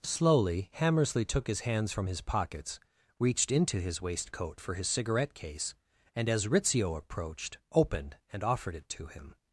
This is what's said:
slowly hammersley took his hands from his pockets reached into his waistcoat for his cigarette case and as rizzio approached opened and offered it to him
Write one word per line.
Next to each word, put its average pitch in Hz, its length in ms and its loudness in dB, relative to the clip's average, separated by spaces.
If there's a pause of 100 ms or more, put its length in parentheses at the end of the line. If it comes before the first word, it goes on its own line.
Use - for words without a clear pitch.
slowly 98 680 4
hammersley 156 520 2
took 135 220 -2
his 107 140 -2
hands 110 300 0
from 98 200 -2
his 92 140 -4
pockets - 580 -4 (400)
reached 123 320 2
into 139 300 4
his 87 220 -4
waistcoat 87 580 -6
for - 140 -6
his 92 140 -4
cigarette 117 440 0
case - 420 -8 (400)
and 117 140 0
as 107 200 2
rizzio 113 480 2
approached - 640 -8 (140)
opened 90 460 2 (140)
and 98 100 -6
offered 110 320 -2
it 76 160 -14
to - 160 -10
him - 300 -16 (160)